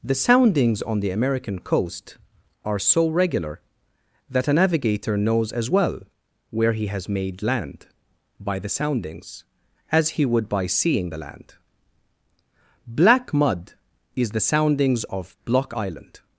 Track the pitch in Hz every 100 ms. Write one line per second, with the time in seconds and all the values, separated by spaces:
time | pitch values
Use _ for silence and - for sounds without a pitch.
0 | 123 135 - 254 254 151 120 107 - 107
1 | 98 98 127 151 - 95 - 151 87 -
2 | - - _ _ _ _ 107 101 - 165
3 | 165 160 185 123 78 76 _ _ _ _
4 | _ _ _ 127 139 151 185 165 113 107
5 | - 104 107 113 110 120 117 190 147 69
6 | - _ _ _ _ 110 113 110 101 101
7 | - 98 95 92 107 127 76 - - _
8 | _ _ _ _ 101 95 98 - 151 135
9 | 87 80 - - _ _ _ _ _ 160
10 | 156 - 135 117 107 101 92 - 170 123
11 | 87 78 73 - - - _ _ _ _
12 | _ _ _ _ _ _ _ _ - 117
13 | 190 254 262 147 143 90 87 _ _ _
14 | _ - 113 107 - 156 156 143 139 120
15 | 120 98 90 _ - 127 131 110 101 76
16 | 69 - _